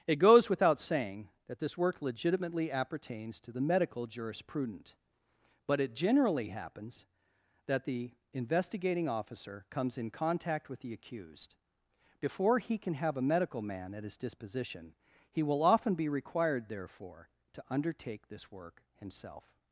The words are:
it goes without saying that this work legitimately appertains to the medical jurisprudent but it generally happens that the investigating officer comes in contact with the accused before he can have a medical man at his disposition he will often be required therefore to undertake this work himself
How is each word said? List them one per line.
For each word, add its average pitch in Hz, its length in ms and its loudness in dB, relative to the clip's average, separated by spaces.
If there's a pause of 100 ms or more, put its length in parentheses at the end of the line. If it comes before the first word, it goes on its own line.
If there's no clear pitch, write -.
it 160 80 4
goes 214 340 10
without 170 300 4
saying 107 500 -4 (160)
that - 140 -10
this - 180 -4
work 175 240 0
legitimately 170 720 0
appertains 123 720 -4
to 120 100 -14
the 123 80 -6
medical 156 460 2
jurisprudent 113 920 -6 (720)
but 143 140 2
it 131 140 0
generally 175 560 4
happens 104 560 -10 (600)
that 135 200 0
the 120 260 -4 (220)
investigating 175 760 0
officer 104 600 -6
comes 127 260 -2
in 113 140 -4
contact 160 580 -2
with 131 120 -10
the 120 120 -8
accused 95 640 -12 (640)
before 196 380 2
he 220 180 -2
can 190 160 -4
have 147 240 0
a 127 60 -2
medical 147 400 2
man 95 320 -6
at 104 100 -8
his 104 140 -8
disposition 104 760 -8 (380)
he 160 100 -2
will 147 220 2
often 185 300 6
be 156 160 0
required 143 580 0
therefore 90 640 -12 (240)
to - 160 -14
undertake 135 580 -4
this - 240 -14
work 90 320 -16 (120)
himself 90 600 -14 (160)